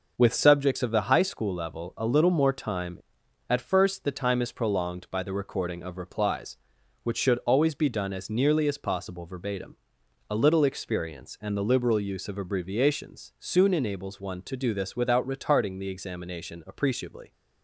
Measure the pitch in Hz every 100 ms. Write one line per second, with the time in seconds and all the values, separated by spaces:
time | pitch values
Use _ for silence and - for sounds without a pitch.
0 | _ - 120 - 151 143 139 - 117 107
1 | 101 139 190 - 107 87 82 80 85 -
2 | 113 143 175 170 135 135 - 92 87 87
3 | _ _ _ _ _ 123 - 190 190 -
4 | 143 - 127 123 120 - 113 95 87 90
5 | - 95 92 98 98 98 87 87 92 90
6 | 87 - 104 71 - - _ _ _ _
7 | 120 - - 120 - 135 160 147 147 110
8 | 98 95 - 110 143 156 147 139 104 92
9 | - 87 85 90 101 98 - - _ _
10 | _ _ _ 110 143 165 143 - - 104
11 | 82 69 - - 104 101 104 127 120 110
12 | 101 95 - 98 90 95 87 104 139 143
13 | 50 - - _ - 180 196 175 113 95
14 | 98 - 98 92 - 127 127 98 95 -
15 | 120 123 123 135 - 143 107 95 98 92
16 | 92 90 90 87 - 85 87 - 143 123
17 | 85 - 55 _ _ _